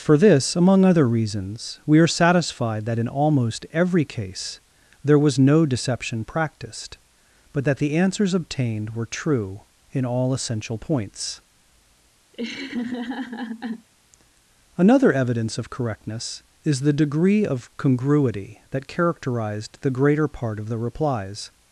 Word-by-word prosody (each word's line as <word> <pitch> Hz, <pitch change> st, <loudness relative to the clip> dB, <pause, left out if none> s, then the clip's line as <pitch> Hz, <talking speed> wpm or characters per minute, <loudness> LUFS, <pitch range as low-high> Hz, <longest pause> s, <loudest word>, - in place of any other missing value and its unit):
For 155 Hz, -1 st, +6 dB
this, 155 Hz, -, +6 dB
among 190 Hz, +2 st, +6 dB
other 175 Hz, -7 st, +6 dB
reasons, 110 Hz, -2 st, -4 dB
we 155 Hz, +1 st, +7 dB
are 170 Hz, -, +7 dB
satisfied 140 Hz, -11 st, +1 dB
that 115 Hz, -1 st, -2 dB
in 115 Hz, 0 st, -1 dB
almost 140 Hz, -4 st, 0 dB
every 175 Hz, +1 st, +2 dB
case 115 Hz, -9 st, -8 dB, 0.4 s
there 145 Hz, +1 st, +6 dB
was 145 Hz, -2 st, +3 dB
no 145 Hz, +4 st, +6 dB
deception 120 Hz, -4 st, -3 dB
practiced, 160 Hz, +5 st, -7 dB, 0.6 s
but 145 Hz, -, -3 dB
that 145 Hz, -3 st, +1 dB
the 150 Hz, +1 st, -1 dB
answers 190 Hz, +2 st, +1 dB
obtained 115 Hz, -, -4 dB
were 115 Hz, 0 st, -5 dB
true 105 Hz, -, -3 dB, 0.3 s
in 135 Hz, -, -2 dB
all 125 Hz, +1 st, -1 dB
essential 115 Hz, -3 st, -5 dB
points. 120 Hz, -, -5 dB, 3.4 s
Another 235 Hz, +6 st, +7 dB
evidence 120 Hz, -5 st, -2 dB
of 120 Hz, -, -7 dB
correctness 115 Hz, -1 st, -7 dB, 0.2 s
is 150 Hz, -5 st, 0 dB
the 150 Hz, +1 st, +2 dB
degree 165 Hz, +8 st, +2 dB
of 125 Hz, -5 st, -5 dB
congruity 130 Hz, -6 st, 0 dB
that 135 Hz, 0 st, -6 dB
characterized 120 Hz, -11 st, -3 dB
the 140 Hz, -, 0 dB
greater 145 Hz, +3 st, +2 dB
part 110 Hz, -3 st, -7 dB
of 110 Hz, +1 st, -10 dB
the 120 Hz, -, -4 dB
replies. 120 Hz, -4 st, -4 dB
135 Hz, 125 wpm, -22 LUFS, 115-155 Hz, 3.4 s, we